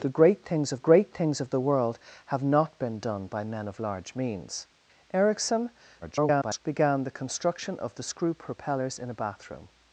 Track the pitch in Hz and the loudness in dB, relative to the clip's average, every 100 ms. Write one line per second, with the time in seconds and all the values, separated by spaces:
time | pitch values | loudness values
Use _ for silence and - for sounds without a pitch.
0 | 139 135 160 202 - 160 143 123 - 170 | -2 6 6 6 -2 -2 -2 -2 6 6
1 | 202 - 160 143 127 131 135 139 117 117 | 6 -2 -2 0 -2 0 2 2 2 -4
2 | - - - 135 139 147 156 _ 123 110 | -14 -20 -6 -2 4 4 2 _ -6 -4
3 | 117 101 92 107 110 110 104 95 107 95 | -4 -4 -6 -6 -6 -6 -8 -6 -6 -6
4 | 87 123 127 101 - - - _ _ _ | -8 -6 -4 -6 -8 -12 -12 _ _ _
5 | _ 185 208 208 - 226 240 _ - - | _ 2 2 2 -2 -2 -2 _ -20 -14
6 | 82 - 147 143 117 - - 143 147 139 | -6 0 2 2 0 -4 -6 0 2 2
7 | 131 - - - 175 175 - 185 117 - | -2 -6 -8 -2 -2 -2 -8 -6 -8 -8
8 | 127 - 170 165 - 127 - 139 131 - | -12 -4 -4 -4 -10 -8 -4 -2 -2 -6
9 | 123 113 110 98 - 71 78 _ _ | -10 -6 -6 -6 -14 -16 -16 _ _